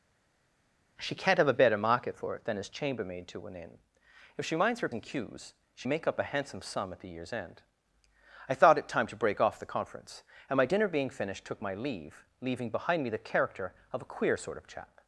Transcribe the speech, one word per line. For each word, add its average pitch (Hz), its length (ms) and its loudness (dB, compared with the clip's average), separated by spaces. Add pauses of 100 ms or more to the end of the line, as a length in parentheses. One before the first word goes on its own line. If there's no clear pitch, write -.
(1000)
She - 160 -6
can't 190 220 2
have 160 100 6
a 131 60 4
better 117 240 6
market 113 380 2
for 95 200 -6
it - 100 -16
than 107 120 -2
as 95 120 -8
chambermaid 95 600 -6
to 98 180 -10
an 95 80 -12
inn. 85 220 -14 (600)
If 147 80 -4
she 165 100 -2
minds 220 260 2
her 160 120 -2
and 113 100 -6
q's - 520 -10 (200)
she - 140 -8
make 147 220 0
up 135 120 0
a 101 40 0
handsome 131 380 -4
sum 98 320 -6
at 85 80 -14
the 95 80 -12
year's 85 240 -10
end." 98 280 -10 (880)
I 135 60 0
thought 156 240 10
it - 80 -6
time 123 200 2
to - 80 -10
break 104 240 2
off 107 200 2
the - 100 -12
conference; - 540 -8 (260)
and, 135 80 2
my 131 80 6
dinner 202 220 2
being 139 240 0
finished, 98 340 -6
took - 180 -8
my 98 140 -4
leave, 98 500 -8 (160)
leaving 123 300 -4
behind 160 320 0
me 120 80 -2
the 107 80 -2
character 120 560 -2 (180)
of 127 80 -4
a - 120 -14
queer 147 240 2
sort 73 220 -10
of - 100 -18
chap. - 400 -16